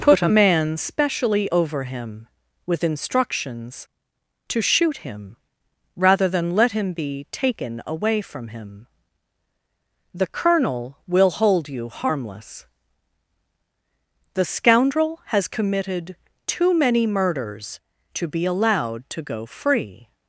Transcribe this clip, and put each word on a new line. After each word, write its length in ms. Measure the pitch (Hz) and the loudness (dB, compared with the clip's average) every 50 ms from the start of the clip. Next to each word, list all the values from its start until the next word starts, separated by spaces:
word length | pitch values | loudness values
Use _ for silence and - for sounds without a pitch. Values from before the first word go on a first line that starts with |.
Put 220 | - 294 294 - - | 8 6 6 6 6
a 60 | 220 | 4
man 480 | 214 214 208 196 175 160 156 156 160 | 6 6 6 6 4 4 2 0 -2
specially 680 | 165 - - - - 294 285 - - 262 220 208 208 202 - | -4 -8 -6 -2 -2 -2 -2 -2 -2 -2 0 0 0 0 2
over 340 | - 175 170 147 156 139 131 | 2 0 0 0 -2 -6 -6
him, 440 | 131 131 127 120 113 107 107 110 _ _ _ _ _ _ _ _ | -4 -6 -8 -8 -8 -10 -14 -16 _ _ _ _ _ _ _ _
with 180 | - 175 160 - | -4 -2 0 0
instructions 1000 | 160 156 147 - - - 254 247 _ - - - 135 120 117 117 120 - - - _ _ _ _ _ _ _ _ _ _ _ _ _ | -2 -2 -2 -6 0 0 0 0 _ -4 -8 -8 -8 -8 -10 -10 -12 -14 -16 -20 _ _ _ _ _ _ _ _ _ _ _ _ _
to 140 | - 233 | -4 -2
shoot 420 | 208 - - - 339 320 285 - - | 0 2 2 2 2 0 0 -4 -10
him 320 | 139 104 104 101 98 110 _ _ _ _ _ _ _ _ _ _ _ _ | -10 -10 -10 -12 -14 -16 _ _ _ _ _ _ _ _ _ _ _ _
rather 320 | - 185 185 196 185 196 | 2 4 4 4 4 2
than 300 | 180 175 180 170 175 175 | 0 0 0 -2 0 2
let 160 | 196 226 247 | 2 2 2
him 220 | - 214 202 190 170 | 2 -2 -2 -2 -4
be 320 | 165 151 143 139 139 143 _ | -4 -4 -4 -6 -6 -8 _
taken 500 | - - - 262 233 - 147 117 117 117 - | -6 -2 -2 -2 -2 -2 -6 -6 -6 -8 -6
away 360 | - 156 160 202 220 220 214 | -6 -6 -2 0 0 0 -2
from 260 | 202 - - 135 120 110 | -4 -6 -10 -10 -10 -10
him. 380 | 107 113 107 101 101 101 113 _ _ _ _ _ _ _ _ _ _ _ _ _ _ _ _ _ _ _ _ _ _ _ _ _ - | -10 -12 -12 -12 -16 -18 -20 _ _ _ _ _ _ _ _ _ _ _ _ _ _ _ _ _ _ _ _ _ _ _ _ _ -4
The 120 | 175 190 | -4 -4
colonel 720 | - - - - 349 339 330 262 156 127 123 120 127 139 _ _ | -4 -4 -2 2 2 2 2 2 0 -2 -4 -6 -8 -12 _ _
will 260 | - 175 185 190 185 | 0 4 6 6 4
hold 360 | 160 - 220 208 190 175 143 | 4 4 4 4 4 2 0
you 220 | 135 139 123 117 120 | -4 -6 -6 -6 -8
harmless. 760 | - - - 262 156 143 123 104 95 104 - - - - - _ _ _ _ _ _ _ _ _ _ _ _ _ _ _ _ _ _ _ _ _ _ _ _ _ _ _ _ _ _ _ _ _ _ | -8 -4 -2 -2 -2 -2 -4 -8 -10 -12 -16 -18 -20 -20 -20 _ _ _ _ _ _ _ _ _ _ _ _ _ _ _ _ _ _ _ _ _ _ _ _ _ _ _ _ _ _ _ _ _ _
The 100 | 185 180 | -2 -2
scoundrel 760 | - - - - 240 226 233 262 277 - 311 311 320 320 _ _ | -2 -2 2 4 6 6 6 4 2 2 2 0 0 -2 _ _
has 220 | - - 208 190 - | 0 0 0 0 0
committed 680 | - - 208 196 196 196 190 190 185 180 170 175 185 _ _ _ _ _ _ | -4 -2 -2 0 0 -2 -4 -4 -6 -6 -6 -8 -14 _ _ _ _ _ _
too 260 | - - - 349 359 | -8 -2 2 2 4
many 340 | 359 330 302 254 240 233 233 | 4 4 2 4 4 2 2
murders 760 | 220 202 196 190 185 160 143 120 107 104 107 - - - - _ _ _ _ _ _ _ | 2 2 2 2 0 0 -2 -4 -6 -8 -12 -14 -16 -16 -18 _ _ _ _ _ _ _
to 140 | - 180 | -6 -6
be 180 | 156 - 170 170 | -4 -2 -2 -2
allowed 580 | 180 180 190 220 226 208 165 123 113 113 117 131 _ | 0 0 2 2 2 2 2 0 -2 -6 -8 -10 _
to 120 | - 165 | -10 -10
go 240 | 147 - 127 110 113 | -6 -6 -6 -6 -6
free." 640 | 113 - - - 277 285 226 127 101 92 98 - _ _ _ _ | -10 -14 -4 0 0 0 0 -2 -6 -12 -20 -20 _ _ _ _